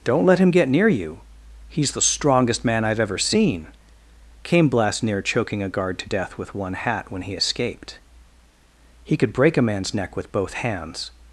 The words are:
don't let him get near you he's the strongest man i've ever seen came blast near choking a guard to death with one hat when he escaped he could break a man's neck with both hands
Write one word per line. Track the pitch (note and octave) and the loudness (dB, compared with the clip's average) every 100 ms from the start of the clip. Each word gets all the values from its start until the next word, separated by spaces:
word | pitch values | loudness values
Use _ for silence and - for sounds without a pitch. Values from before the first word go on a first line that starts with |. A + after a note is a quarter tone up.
don't | - C#3 | 0 2
let | F3+ F3+ | 4 6
him | F#3 | 6
get | F3 C3+ | 4 4
near | C#3 A3 | 4 4
you | C3 D#2+ D#2+ - - - - - | 2 -4 -12 -20 -20 -20 -20 -8
he's | - C#3+ | -4 -2
the | - | 0
strongest | - - D3 B2+ B2 A2+ | -2 2 4 4 4 0
man | B2 A2+ | 0 0
i've | A2 A2 | 0 0
ever | G#2 F#2 | 0 -2
seen | - G#3 G#3 F2+ D#2 - - - _ - - - | 0 2 2 0 -10 -20 -20 -20 _ -20 -20 -20
came | - F3 D3+ | 0 4 4
blast | A#2+ G#2+ - | 4 2 0
near | A2 G2 | -2 -2
choking | - B2 G#2+ G#2+ | 0 -2 -2 -4
a | G2 | -4
guard | G2+ F#2 F2+ | -2 -4 -6
to | - | -4
death | G2+ F2 - | -4 -4 -8
with | F2+ | -10
one | G2+ F#2 | -8 -8
hat | F#2 B2 G#2 - | -4 -4 -4 -6
when | F#2 | -10
he | F#2 | -8
escaped | F#2 - - A#2+ - - - _ - - _ _ _ _ _ _ - | -4 -4 -2 -6 -6 -18 -20 _ -20 -20 _ _ _ _ _ _ -20
he | - D#3 | -2 0
could | B2 | 2
break | B2+ D3+ D#3 | 4 2 4
a | |
man's | A#2 G2+ F#2+ | 0 -2 -4
neck | G#2 F2+ | -6 -6
with | - - | -8 -4
both | G#2+ F#2 | -4 -4
hands | - B2 F#2+ D#2 - - - - | -6 -6 -6 -10 -12 -14 -16 -20